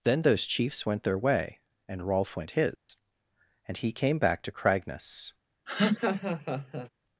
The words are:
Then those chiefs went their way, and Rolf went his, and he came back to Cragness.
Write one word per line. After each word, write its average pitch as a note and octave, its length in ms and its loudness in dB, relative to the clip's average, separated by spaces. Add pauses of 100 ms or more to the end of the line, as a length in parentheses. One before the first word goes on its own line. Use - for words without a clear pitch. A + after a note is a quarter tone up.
Then D3 200 2
those B2+ 240 4
chiefs - 420 -2
went G#2 160 0
their G2 160 0
way, A2+ 420 0 (280)
and F#2 180 -8
Rolf F#2+ 300 0
went D#2+ 160 -8
his, - 440 -2 (720)
and F2+ 120 -8
he A2+ 140 -2
came C#3 260 0
back F2 260 2
to - 100 -6
Cragness. - 800 0 (1900)